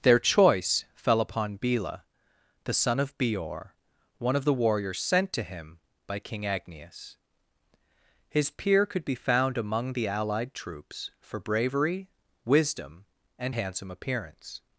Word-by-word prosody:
Their 120 -2 +9
choice 180 - +5
fell 115 -1 +3
upon 105 -2 -2
Bela, 120 -3 -2 0.6
the - - -3
son 120 +2 +3
of 140 0 -2
Beor, 115 -6 -3 0.4
one 125 +3 0
of 140 0 -1
the 145 - +5
warriors 105 -6 0
sent 185 +1 +2
to 115 - -1
him 85 -3 -13 0.3
by 100 0 -5
King 105 0 -7
Agnias. 90 -6 -7 1.1
His 150 -1 +1
peer 200 +6 +3
could 185 -5 -4
be 135 - -2
found 130 +2 +2
among 115 +4 -2
the 120 -4 -1
allied 105 +5 -2
troops 75 -4 -9
for - - -9
bravery, 140 - 0 0.4
wisdom, 115 - +1 0.3
and 125 0 -4
handsome 95 -5 -4
appearance. 120 +6 -6
120 Hz, 140 wpm, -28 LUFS, 100-140 Hz, 1.1 s, Their